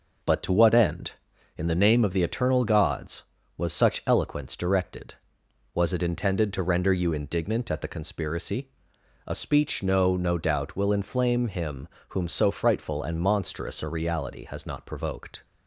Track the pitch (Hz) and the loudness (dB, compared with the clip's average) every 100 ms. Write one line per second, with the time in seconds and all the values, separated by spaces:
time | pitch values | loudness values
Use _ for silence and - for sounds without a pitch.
0 | _ _ - 80 - 95 110 117 92 87 | _ _ 0 0 2 6 6 6 2 0
1 | - - _ _ _ - 82 85 104 120 | -12 -14 _ _ _ -4 0 4 4 4
2 | 107 92 85 - 127 127 110 107 85 57 | 2 2 0 0 2 2 4 4 4 0
3 | - - _ _ _ - 85 - 117 - | -6 -12 _ _ _ -4 -2 2 2 2
4 | - 123 78 73 67 - 90 95 - 62 | 2 2 2 -6 -8 -4 0 0 0 -12
5 | - - _ _ _ _ _ 90 85 87 | -14 -20 _ _ _ _ _ 0 0 2
6 | 85 82 98 95 107 95 87 90 92 92 | -2 0 0 2 0 0 0 2 2 2
7 | 87 76 73 85 85 113 123 78 - 82 | 2 0 -2 -4 -2 -4 -2 -4 -4 -6
8 | 76 - 78 85 - 110 139 _ _ _ | -8 -6 -4 -4 -4 -6 -6 _ _ _
9 | _ _ - 85 - 147 147 - 95 95 | _ _ -6 -6 2 2 2 -2 0 2
10 | 92 92 87 87 82 73 71 - 101 101 | 2 2 0 0 0 -2 -4 -2 0 0
11 | 98 127 123 120 120 92 78 69 67 - | -2 -2 0 0 -2 -2 -4 -6 -12 -16
12 | _ 95 90 - 104 - 120 104 - 73 | _ -4 -2 2 0 2 0 0 -2 -4
13 | 67 82 90 104 - - 58 - 78 80 | -2 0 2 0 -2 -8 -8 -6 -4 -2
14 | 82 82 64 - - 73 - 69 - 71 | -2 -2 -4 -10 -10 -10 -8 -10 -8 -6
15 | 78 62 - - _ _ | -4 -6 -12 -18 _ _